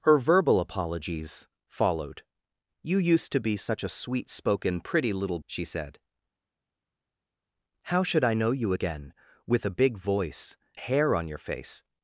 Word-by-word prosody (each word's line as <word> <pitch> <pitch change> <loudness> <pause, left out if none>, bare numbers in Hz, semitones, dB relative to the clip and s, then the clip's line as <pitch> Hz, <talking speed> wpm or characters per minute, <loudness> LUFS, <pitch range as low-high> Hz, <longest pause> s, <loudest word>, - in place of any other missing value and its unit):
Her 155 -1 +8
verbal 165 - +5
apologies 85 -4 -4 0.2
followed. - - -2 0.6
"You 180 +5 0
used 170 -3 +3
to 135 - +3
be 110 -3 -1
such 100 - -2
a - - -3
sweet 125 0 -1
spoken 90 -3 +1
pretty 115 +4 0
little," 95 -3 -3
she - - -5
said, - - -5 1.8
"how 180 +2 +1
should 165 -6 +2
I 115 -2 +4
know 110 +1 +2
you 115 -8 0
again, 80 -7 -4 0.3
with 120 -1 +1
a 100 - 0
big 125 +4 +2
voice 100 -3 -2 0.2
hair 145 +4 +2
on 85 -1 -1
your 75 -1 -8
face?" - - -5
105 Hz, 150 wpm, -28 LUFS, 90-135 Hz, 1.8 s, Her